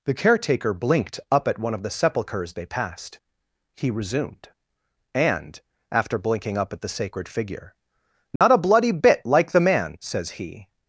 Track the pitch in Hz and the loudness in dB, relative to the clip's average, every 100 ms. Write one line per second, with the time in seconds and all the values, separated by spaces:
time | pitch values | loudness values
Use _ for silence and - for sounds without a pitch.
0 | - 131 214 233 - 127 113 92 120 156 | -4 0 2 2 2 0 0 -2 -2 -2
1 | 95 - - 143 - - 113 107 101 - | -4 -10 0 0 0 -2 -4 -4 -6 -2
2 | 165 131 104 107 87 - 85 127 104 85 | -2 0 -4 -6 -6 -10 -8 -6 -6 -10
3 | - - _ _ _ _ _ - 135 110 | -18 -20 _ _ _ _ _ -6 -4 -4
4 | 98 127 117 - - _ _ _ _ _ | -4 -6 -6 -12 -20 _ _ _ _ _
5 | _ 127 156 90 76 - _ _ _ 113 | _ 0 0 0 -6 -18 _ _ _ -2
6 | - 110 110 110 107 101 98 - 104 - | 0 -4 -2 -2 -2 -2 -2 -4 -8 -6
7 | 98 98 87 - 104 - - _ _ _ | -6 -6 -6 -6 -6 -8 -12 _ _ _
8 | _ _ _ - 220 247 185 226 240 175 | _ _ _ 2 6 6 6 4 4 4
9 | 240 - 117 147 170 180 175 151 80 78 | 4 4 4 2 4 2 4 2 -2 -10
10 | - 101 85 - 85 87 - _ | -6 -6 -6 -10 -12 -12 -20 _